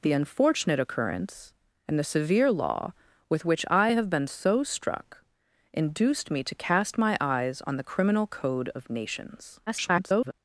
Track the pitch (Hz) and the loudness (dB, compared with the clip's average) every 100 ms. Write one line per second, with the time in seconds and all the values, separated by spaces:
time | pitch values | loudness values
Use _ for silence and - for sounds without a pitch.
0 | 156 143 147 - 294 311 - 139 131 - | 2 2 0 2 2 2 0 0 0 -2
1 | 110 90 190 - - _ _ _ - 151 | -2 -2 -6 -10 -20 _ _ _ -2 -2
2 | 147 156 151 202 269 185 85 52 50 - | 0 0 2 4 4 2 -2 -4 -6 -12
3 | _ _ _ 160 170 165 - 180 220 233 | _ _ _ 0 2 0 4 4 4 2
4 | 208 160 139 - 180 233 285 - - - | 2 0 -2 0 2 2 0 -4 -4 -4
5 | - - _ _ _ _ _ - 156 151 | -10 -20 _ _ _ _ _ -2 -2 2
6 | 240 294 - 143 135 - - 180 208 - | 2 2 -2 -4 -4 -8 0 2 2 0
7 | 220 208 143 127 127 131 - 135 - - | 0 0 0 0 0 -4 -6 -6 -4 0
8 | 190 208 214 - 135 127 123 131 - 117 | 2 2 -2 -4 -2 -2 -4 -8 -6 -6
9 | 107 - - - - - - 226 - 180 | -6 -8 -12 -16 -20 -12 -8 -6 2 2
10 | - 202 247 - | 4 0 0 -6